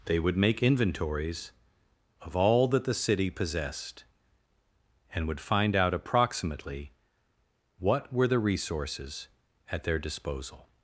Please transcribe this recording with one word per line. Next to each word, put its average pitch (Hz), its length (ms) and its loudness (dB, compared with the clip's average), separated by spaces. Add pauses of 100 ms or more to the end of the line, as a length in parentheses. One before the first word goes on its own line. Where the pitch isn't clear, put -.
They 85 140 2
would 85 160 2
make 101 280 2
inventories 85 880 0 (680)
of - 140 -14
all 113 340 6
that 127 160 2
the 127 80 0
city 98 360 0
possessed, 82 760 -6 (1080)
and 82 160 -2
would 73 120 -4
find 104 360 2
out 90 180 4
approximately 78 960 -2 (880)
what 107 340 0
were 127 160 2
the 123 100 2
resources 78 880 -4 (420)
at 87 140 -6
their 82 140 -2
disposal. 73 720 -10 (140)